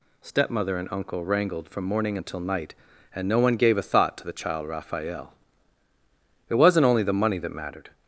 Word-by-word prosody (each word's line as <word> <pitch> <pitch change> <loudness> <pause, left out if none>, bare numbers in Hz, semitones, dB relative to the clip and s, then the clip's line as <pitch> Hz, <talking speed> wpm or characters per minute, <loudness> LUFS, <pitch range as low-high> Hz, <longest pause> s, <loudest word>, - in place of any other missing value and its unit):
Stepmother 95 -5 -1
and 90 +1 -6
uncle 90 -2 -5
wrangled 100 -4 -2
from 100 - -7
morning 105 +1 -1
until 95 -1 -7
night, 90 -3 -4 0.4
and 95 0 -4
no 110 +4 +2
one 120 -1 +4
gave 115 -2 +5
a - - +1
thought - - +2
to - - -14
the - - -7
child 80 -1 -5
Raphael. 80 -1 -7 1.2
It - - -1
wasn't 165 +2 +7
only 120 -3 +4
the 100 0 0
money 100 0 +1
that 85 -1 -7
mattered. - - -10
100 Hz, 185 wpm, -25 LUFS, 90-110 Hz, 1.2 s, wasn't